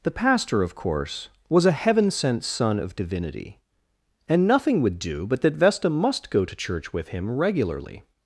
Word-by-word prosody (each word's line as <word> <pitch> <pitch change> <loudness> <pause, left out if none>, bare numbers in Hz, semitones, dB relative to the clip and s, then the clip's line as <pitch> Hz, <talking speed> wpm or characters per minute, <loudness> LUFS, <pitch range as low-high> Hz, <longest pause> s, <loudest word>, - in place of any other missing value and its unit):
The 165 - -1
pastor, 230 - +2
of 90 0 -5
course, 75 -5 -5 0.2
was 180 +3 +5
a - - +7
heaven 220 +6 +3
sent 130 -10 -1
son 110 -4 -1
of 90 -2 -8
divinity. 85 -5 -7 0.7
And 175 +4 +4
nothing 270 - +3
would 100 -7 0
do 85 0 -6
but 130 +3 -1
that 160 -2 +3
Vesta 190 +3 +3
must 245 - -1
go - - +3
to 90 - -8
church - - -6
with - - -6
him 95 +3 -6
regularly. 155 - -2
150 Hz, 180 wpm, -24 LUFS, -, 0.7 s, a